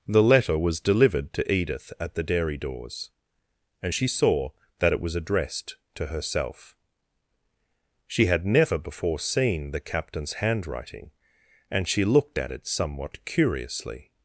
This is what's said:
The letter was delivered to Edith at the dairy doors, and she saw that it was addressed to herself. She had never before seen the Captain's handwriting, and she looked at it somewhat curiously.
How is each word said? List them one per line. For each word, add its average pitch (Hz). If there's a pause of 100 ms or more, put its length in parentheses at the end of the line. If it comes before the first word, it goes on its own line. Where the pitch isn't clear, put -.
The 107
letter 120
was 82
delivered 98
to -
Edith 87
at 85
the 85
dairy 80
doors, 62 (720)
and -
she -
saw 78 (300)
that 82
it -
was 85
addressed 87 (180)
to 76
herself. 71 (1300)
She 113
had 87
never 113
before 78
seen 85
the 73
Captain's -
handwriting, 78 (580)
and 95
she 101
looked 127
at 64
it 64
somewhat 73
curiously. 65 (140)